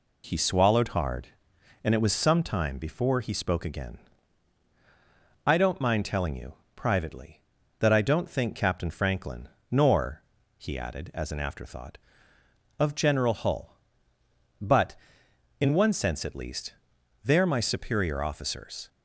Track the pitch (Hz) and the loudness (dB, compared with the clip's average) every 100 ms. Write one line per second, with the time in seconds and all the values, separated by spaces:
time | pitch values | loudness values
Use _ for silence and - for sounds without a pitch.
0 | _ _ - 85 - 92 98 113 117 92 | _ _ -6 -2 0 4 6 4 2 0
1 | 69 62 - _ _ _ _ _ - 113 | -2 -4 -10 _ _ _ _ _ 0 2
2 | 110 - 156 170 165 98 76 67 78 - | 2 2 2 2 0 -2 -2 -4 -8 -2
3 | 123 127 113 98 - 85 85 71 62 - | -2 0 -2 -6 -2 -2 -2 -8 -10 -14
4 | _ _ _ _ _ _ _ _ _ _ | _ _ _ _ _ _ _ _ _ _
5 | _ _ _ _ - 170 190 - 127 110 | _ _ _ _ 2 4 4 2 0 0
6 | 98 101 87 64 64 - _ - 120 98 | 0 -2 -2 -4 -10 -16 _ -6 0 0
7 | 78 65 69 - _ _ _ _ 110 107 | -2 -10 -16 -20 _ _ _ _ 4 4
8 | 110 160 - - 117 - 95 90 85 - | 4 0 0 -4 -4 0 0 0 -4 0
9 | 98 95 - 60 58 _ _ 123 143 90 | 0 0 -4 -10 -14 _ _ 2 4 4
10 | 64 73 _ _ _ _ - 67 60 65 | 0 -8 _ _ _ _ -8 -6 -8 -10
11 | 80 - 76 73 71 - 67 65 60 - | -10 -6 -6 -4 -6 -8 -14 -12 -14 -18
12 | _ _ _ _ _ _ _ - 147 147 | _ _ _ _ _ _ _ -2 -2 2
13 | 151 139 120 107 104 65 - _ _ _ | 2 2 0 0 -2 -2 -6 _ _ _
14 | _ _ _ _ _ _ 101 123 92 - | _ _ _ _ _ _ 2 2 2 -6
15 | _ _ _ _ _ _ 135 156 220 - | _ _ _ _ _ _ 0 4 2 2
16 | 92 78 - 67 62 - - _ _ _ | -2 -2 -6 -8 -10 -10 -12 _ _ _
17 | _ _ 107 160 185 131 110 - - 107 | _ _ 0 2 2 0 -2 -6 -2 -2
18 | 90 71 76 73 76 - - - - _ | 0 -2 -4 -6 -10 -10 -12 -16 -18 _